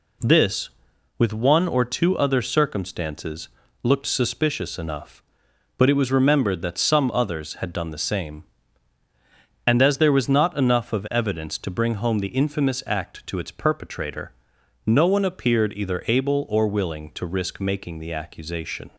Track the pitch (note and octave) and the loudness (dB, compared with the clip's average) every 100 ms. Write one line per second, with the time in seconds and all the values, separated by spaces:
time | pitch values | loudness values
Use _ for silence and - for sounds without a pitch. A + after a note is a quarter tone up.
0 | _ _ A2 D#3+ G2+ - - _ _ _ | _ _ 4 4 4 -2 -10 _ _ _
1 | _ _ A#2 A2 B2 D#3+ F3+ B2+ A#2+ - | _ _ 0 4 4 4 4 0 0 2
2 | E3+ - C#3 C3 - - D3 G2+ F#2 - | 2 2 2 0 0 0 0 -2 -6 -6
3 | D#2+ D2+ E2 D#2 - _ _ _ A#2 C#3 | -6 -6 -8 -8 -12 _ _ _ 0 0
4 | - - A#2+ - D3+ - - - E2 D2 | 0 -2 -2 0 -2 -2 -8 -6 -6 -6
5 | - - _ _ _ _ _ _ C3 C#3+ | -10 -20 _ _ _ _ _ _ 4 4
6 | B2+ C3 C3+ D3 G#2+ F#2 F2 - - D3+ | 2 4 4 4 2 0 -4 -4 0 2
7 | C3 A#2 A2 D#2+ D#2 - F2 F2 E2 D#2+ | 2 0 -2 -4 -8 -8 -6 -4 -6 -6
8 | - G2+ D#2 D2+ - _ _ _ _ _ | -4 -4 -4 -10 -16 _ _ _ _ _
9 | _ _ _ _ _ _ - A#2+ C3+ C3+ | _ _ _ _ _ _ 2 4 4 4
10 | D#3 C#3 B2 C#3 E3+ D3 B2+ B2 - G#2 | 4 4 4 2 2 2 2 2 0 -6
11 | G#2 A#2+ G#2+ E2 D#2+ - - F#2+ A#2 G#2+ | -2 -2 -2 -4 -6 -6 -6 -2 0 0
12 | A#2 A2 G2 C3 D3 D3+ C#3 B2+ - G#2 | 0 0 0 0 0 0 0 -2 -4 -4
13 | F2+ - - F#2 E2 - D#3 D3+ E2 - | -4 -14 -6 -6 -6 -2 -2 -2 -8 -6
14 | D2+ D2+ E2 _ _ _ _ _ - A#2+ | -6 -6 -12 _ _ _ _ _ 2 4
15 | F3 G3+ G3 - B2 A#2 G#2+ G#2 F#2+ F2+ | 4 2 0 0 2 2 2 -2 -2 -2
16 | - B2+ C3+ C#3+ - G#2+ A2 G2+ F2+ D#2 | 0 0 2 -2 0 0 2 0 -2 -4
17 | D#2 - F2 F#2 F2+ - G2 G2 - D#2+ | -10 -8 -4 -2 -4 -4 -4 -2 -6 -8
18 | E2 D#2+ D2+ - D#2 E2+ D#2+ - - | -6 -8 -8 -12 -8 -6 -6 -10 -12